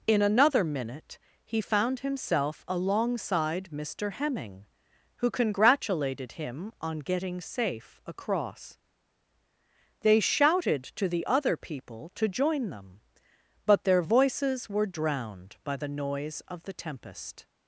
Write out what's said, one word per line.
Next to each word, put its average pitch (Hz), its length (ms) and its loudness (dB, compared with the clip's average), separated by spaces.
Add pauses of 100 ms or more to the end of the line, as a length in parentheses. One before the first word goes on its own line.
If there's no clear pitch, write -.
In 208 140 4
another 220 420 4
minute 139 560 -4 (240)
he 220 180 -2
found 226 420 0
himself 165 680 -2
alongside 185 1040 0
Mister 151 380 -4
Hemming, 143 560 -4 (500)
who 240 120 2
congratulated 196 1040 2
him 156 480 -6
on 160 200 -4
getting 180 400 -4
safe 165 640 -6
across. 160 720 -6 (1200)
They 214 200 6
shouted 285 640 2 (100)
to 190 140 -2
the 170 180 0
other 226 300 2
people 127 540 -10
to - 180 -2
join 262 420 -2
them, 98 300 -12 (680)
but 208 180 6
their 180 200 4
voices 254 680 2
were 208 200 0
drowned 123 760 -4
by 143 120 -2
the 143 120 -4
noise 143 600 -4
of 175 160 -8
the 170 100 -8
tempest. - 720 -10 (220)